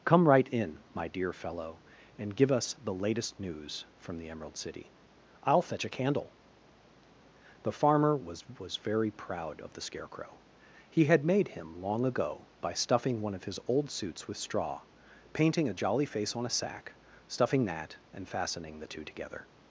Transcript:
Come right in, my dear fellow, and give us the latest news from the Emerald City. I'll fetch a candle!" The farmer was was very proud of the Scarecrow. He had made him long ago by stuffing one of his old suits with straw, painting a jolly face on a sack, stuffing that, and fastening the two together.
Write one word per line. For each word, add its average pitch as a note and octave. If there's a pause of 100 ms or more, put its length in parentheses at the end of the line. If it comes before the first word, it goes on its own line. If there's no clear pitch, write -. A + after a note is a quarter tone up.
Come E3+
right C3+
in, F2 (140)
my E2+
dear F2+
fellow, E2 (380)
and G#2
give C3+
us A#2+
the G#2+
latest G#2
news D#2 (120)
from F2
the E2
Emerald D#2
City. - (520)
I'll D3+
fetch -
a G#2+
candle!" B2+ (1300)
The A2
farmer D3+
was E2+ (140)
was F2+
very A2
proud E2
of -
the -
Scarecrow. - (500)
He E3
had D3+
made F#3
him E2
long G#2
ago G2+ (140)
by E2+
stuffing A#2+
one G#2
of F#2
his G2
old C#3
suits -
with G#2
straw, D#2 (520)
painting D#3
a F#2
jolly A#2
face G#2+
on A#2+
a -
sack, - (340)
stuffing B2+
that, D#2+ (140)
and F#2+
fastening E2
the D2+
two -
together. - (180)